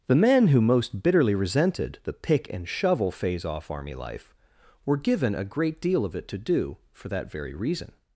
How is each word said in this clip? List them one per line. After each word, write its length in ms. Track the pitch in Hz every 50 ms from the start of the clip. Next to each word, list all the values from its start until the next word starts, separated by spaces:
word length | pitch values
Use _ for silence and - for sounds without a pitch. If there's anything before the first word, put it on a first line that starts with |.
| _
The 80 | - 127
men 320 | 147 208 247 269 254 240
who 140 | 170 139 123
most 420 | 110 113 127 127 117 - - 98 -
bitterly 320 | 170 185 180 135 110 101
resented 640 | 95 98 87 - 135 165 190 170 - 80 65 69 - _
the 100 | - -
pick 380 | _ - - 156 135 - -
and 160 | - 87 85
shovel 440 | - - - - 180 185 127 104 92
phase 340 | - - - 92 90 85 82
off 260 | 82 78 78 - -
army 220 | 76 71 69 73 67
life 400 | 64 62 57 58 - - _ _ _ _ _ _ _ _ - _ _ _
were 120 | 139 147
given 380 | 143 - 240 247 196 139 110 98
a 100 | - 98
great 340 | 101 - 147 160 160 156 -
deal 240 | - 175 185 156 104
of 100 | 87 78
it 120 | 85 - -
to 80 | 107
do 400 | 95 113 - 175 139 85 69 - _ _ _
for 160 | _ - - 95
that 220 | 101 92 - -
very 220 | - 78 73 65 67
reason. 400 | 80 104 143 175 - - - - _ _ _ _